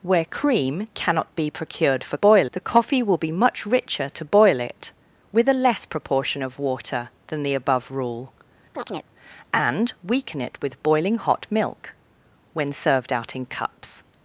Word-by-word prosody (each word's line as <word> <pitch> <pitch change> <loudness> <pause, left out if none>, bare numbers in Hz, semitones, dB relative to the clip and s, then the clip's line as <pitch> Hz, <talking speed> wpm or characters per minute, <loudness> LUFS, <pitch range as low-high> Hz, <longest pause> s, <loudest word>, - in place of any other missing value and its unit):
Where 180 -2 +2
cream 210 - 0
cannot 165 -2 -1
be 155 -2 -2
procured 145 -4 -1
for 145 - -6
boil, 205 -5 +6
the 185 - -5
coffee 240 +5 +3
will 195 -6 +2
be 160 0 -4
much 235 +7 +2
richer 210 - 0
to 160 +3 -8
boil 200 - +6
it 120 - -8 0.4
with 235 +4 +4
a 265 -1 +4
less 250 -4 +2
proportion 140 -3 -2
of 130 0 -6
water 130 -3 -3 0.2
than 155 -2 -5
the 140 -1 0
above 130 -1 0
rule, 125 -1 -6 1.2
and 235 +3 +2
weaken 230 - -2
it 125 - -7
with 140 -2 -6
boiling 155 +8 +3
hot - - -1
milk, 215 0 -3 0.6
when 150 -4 -2
served 135 -2 0
out 120 0 -3
in 130 0 -6
cups. - - -8
155 Hz, 160 wpm, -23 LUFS, 135-210 Hz, 1.2 s, boil